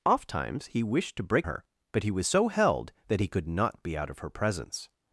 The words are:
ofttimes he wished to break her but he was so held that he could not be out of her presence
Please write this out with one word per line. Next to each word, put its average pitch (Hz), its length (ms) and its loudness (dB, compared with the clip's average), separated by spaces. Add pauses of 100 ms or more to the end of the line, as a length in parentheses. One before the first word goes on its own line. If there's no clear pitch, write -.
ofttimes 98 600 0
he 117 160 -2
wished 117 340 -2
to 110 60 -6
break 120 240 2
her - 200 -8 (300)
but 104 100 2
he 104 80 0
was 92 160 0
so 214 220 4
held 180 440 2 (160)
that 104 120 2
he 101 80 2
could 82 200 -2
not 92 360 0
be 80 120 -4
out 76 140 -4
of 73 100 -14
her 76 100 -8
presence 95 600 -4 (220)